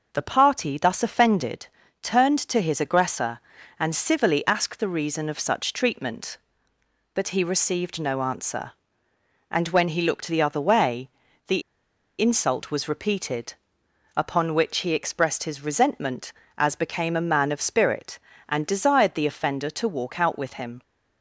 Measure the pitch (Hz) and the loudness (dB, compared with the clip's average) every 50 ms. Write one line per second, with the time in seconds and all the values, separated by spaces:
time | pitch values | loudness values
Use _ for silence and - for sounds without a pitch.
0 | _ _ _ 143 - - - 262 277 285 277 - - 151 139 147 - 180 185 - | _ _ _ -6 -6 0 4 6 6 6 6 2 -4 -6 -4 2 2 2 2 2
1 | - 220 - - 240 233 214 170 123 113 120 - - _ _ _ _ _ _ _ | -4 -2 4 4 4 4 4 2 0 -4 -6 -8 -12 _ _ _ _ _ _ _
2 | - - - 247 254 277 294 285 - - - 233 180 160 147 - 151 - - 180 | -8 2 4 4 4 4 4 0 -2 0 0 0 2 2 0 0 0 2 4 2
3 | 180 170 - - 127 117 117 113 _ _ - - - - - _ 160 160 156 - | 2 2 0 -4 -4 -4 -4 -10 _ _ -20 -20 -20 -20 -6 _ -2 -2 0 -2
4 | - - 320 302 247 190 151 143 - - 208 214 - - - - 226 196 175 160 | 0 0 2 2 4 2 2 2 2 0 0 0 -2 -6 -4 -6 -4 -2 -2 -2
5 | 147 151 - 160 156 151 147 - - - 120 - - - - - - 247 - - | -2 -2 -4 -4 -4 -4 -4 -4 -2 -4 -2 -2 -4 -6 -2 0 -2 -2 -2 -2
6 | 135 123 - - - - - _ _ _ _ _ _ _ _ _ _ _ _ _ | -6 -6 -6 -6 -12 -14 -14 _ _ _ _ _ _ _ _ _ _ _ _ _
7 | _ _ _ 190 190 - 180 196 180 170 185 180 - - 185 180 180 175 - 160 | _ _ _ -4 -4 0 0 0 0 2 2 0 0 0 0 -2 -2 -4 -6 -4
8 | 156 139 135 135 131 131 127 - - - - 117 - - - _ _ _ _ _ | -2 -2 -2 0 -2 -2 -4 -4 -6 -6 -4 -6 -8 -8 -14 _ _ _ _ _
9 | _ _ _ _ _ _ _ _ _ _ - 170 170 160 175 180 175 175 156 175 | _ _ _ _ _ _ _ _ _ _ -2 -2 0 4 4 2 2 4 0 0
10 | 170 170 - - - - 165 160 156 147 - 151 143 175 220 233 170 127 120 120 | 0 0 0 -2 -4 -2 0 2 2 2 0 0 2 4 4 4 4 2 0 -4
11 | 131 - _ _ _ _ _ _ _ - 190 - - _ _ _ _ _ _ _ | -10 -14 _ _ _ _ _ _ _ -2 -2 -2 -2 _ _ _ _ _ _ _
12 | _ _ _ - 220 233 233 - - 147 131 - - - 151 143 - - 147 - | _ _ _ 0 0 2 2 2 0 0 0 -2 -4 -4 -6 -4 -4 -4 -6 -4
13 | - 208 208 185 - - 131 117 117 - - _ _ _ _ _ _ _ _ _ | -2 -2 -2 -2 -4 -4 -6 -6 -6 -10 -16 _ _ _ _ _ _ _ _ _
14 | _ _ _ 147 151 - - 170 165 165 156 160 156 - - - - 180 160 147 | _ _ _ -2 -2 2 0 0 2 2 2 2 2 2 -2 -4 -2 0 -2 -2
15 | - - - - 170 151 - - - 165 147 139 143 151 147 - 247 294 - _ | -2 -6 0 0 0 0 0 -4 -6 -6 -8 -6 -6 -4 2 2 2 2 2 _
16 | 147 135 127 - - - - _ _ _ _ - 147 151 - _ 170 - - - | -6 -6 -6 -6 -10 -16 -18 _ _ _ _ -2 -2 -2 0 _ -4 -4 -2 -4
17 | 165 165 165 165 170 170 156 147 143 143 147 - - - _ 226 208 139 107 - | -2 0 0 0 0 2 2 2 2 0 0 -2 -4 -2 _ 2 2 2 0 -2
18 | - - - - _ _ - - - - 151 151 151 - 196 196 - 285 285 269 | -6 -16 -18 -18 _ _ -20 -20 -8 -4 -4 -2 -2 -2 -4 0 2 2 4 4
19 | 220 185 - 160 147 147 - - - 143 139 135 143 151 - - - 226 170 131 | 4 2 2 -2 -2 -2 -2 -2 -2 -2 -2 -2 -6 -6 -6 -4 -4 -4 -2 -4
20 | 120 127 - 180 175 165 - - 139 127 - - 127 117 120 127 _ _ _ _ | -6 -6 -2 0 0 0 0 -2 -8 -8 -8 -10 -10 -10 -10 -14 _ _ _ _
21 | _ _ _ _ | _ _ _ _